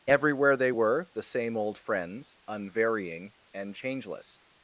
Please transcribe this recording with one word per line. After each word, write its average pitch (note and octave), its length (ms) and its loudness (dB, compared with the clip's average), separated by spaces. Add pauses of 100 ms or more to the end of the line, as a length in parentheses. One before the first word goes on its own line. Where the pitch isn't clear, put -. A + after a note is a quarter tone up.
Everywhere C#3 500 6
they B2+ 140 4
were B2 440 2
the G#2+ 100 -4
same A#2 340 -2
old G#2+ 200 -2
friends, G2 600 -6 (100)
unvarying G#2 840 -2 (220)
and G2 220 -10
changeless. C3 640 -10 (240)